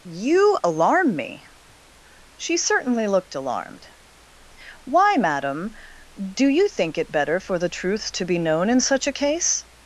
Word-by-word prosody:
"You 310 - +2
alarm 175 - +2
me!" - - -9 0.9
She 340 0 -2
certainly 255 - +1
looked 190 -5 -1
alarmed. 135 -1 -8 1.0
"Why, 370 +9 +4
madam? 155 +6 -2 0.6
Do 260 +7 +2
you 340 +9 +4
think 165 - -4
it - - -4
better 150 +2 0
for 185 -1 -4
the 175 0 -2
truth 185 +6 -4
to 190 - -3
be 175 -1 -1
known 165 +4 0
in 250 +1 +4
such 270 +2 +2
a 285 - 0
case?" 290 +7 0
215 Hz, 145 wpm, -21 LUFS, -, 1.0 s, Why